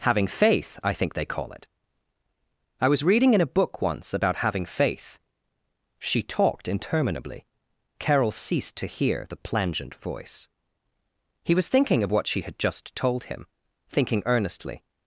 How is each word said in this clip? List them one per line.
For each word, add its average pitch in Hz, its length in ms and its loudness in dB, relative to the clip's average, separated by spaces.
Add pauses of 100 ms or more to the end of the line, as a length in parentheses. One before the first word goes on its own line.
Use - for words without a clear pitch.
Having 104 260 2
faith, 170 560 2
I 98 100 0
think 92 220 -2
they 78 120 -2
call - 260 -8
it. - 160 -20 (1120)
I 127 80 4
was 143 160 4
reading 226 300 6
in 190 80 4
a 156 40 4
book - 360 -2
once 85 320 -2
about 95 240 0
having 98 280 -2
faith" - 540 -4 (760)
She - 240 -2
talked - 460 0
interminably. 98 800 -2 (520)
Carroll 135 340 2
ceased - 460 -2
to - 80 -4
hear 90 420 -2
the - 80 -10
plangent 90 580 -4
voice. - 540 -8 (960)
He 170 120 2
was 180 120 2
thinking 208 360 4
of 92 80 0
what 104 160 2
she 92 140 -2
had - 180 -12
just - 360 -2
told 123 300 -2
him - 220 -10 (420)
thinking 117 360 2
earnestly. 101 580 -2 (240)